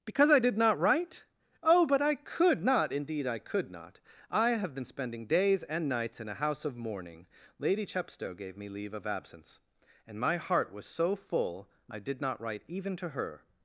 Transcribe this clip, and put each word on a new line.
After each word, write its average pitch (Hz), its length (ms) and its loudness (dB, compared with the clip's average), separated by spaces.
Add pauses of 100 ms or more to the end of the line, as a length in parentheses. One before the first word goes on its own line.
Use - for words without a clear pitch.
"Because 285 280 6
I 285 80 8
did 226 180 2
not 220 220 4
write? 262 460 2 (360)
Oh, 349 240 8
but 277 160 4
I 294 140 4
could 294 480 2
not 208 280 2
indeed 143 360 -2
I 117 100 -2
could 147 320 -2
not. 87 300 -14 (320)
I 226 200 2
have 202 220 -2
been 127 120 -6
spending 117 420 -8
days 185 340 4
and 160 260 -4
nights 120 320 -2
in 110 80 -8
a 104 140 -6
house 151 240 -2
of 131 100 -2
mourning 92 520 -8 (320)
Lady 190 260 0
Chepstow 113 500 -6
gave 95 240 -10
me 104 120 -10
leave 101 240 -8
of 101 120 -10
absence; 95 540 -8 (480)
and 104 100 -12
my 143 200 -2
heart 165 340 -2
was 101 160 -12
so 180 300 -2
full 98 520 -4 (220)
I 110 80 -10
did 127 220 -8
not 135 200 -4
write 110 280 -6
even 185 280 -6
to 175 200 -8
her. 85 300 -6 (180)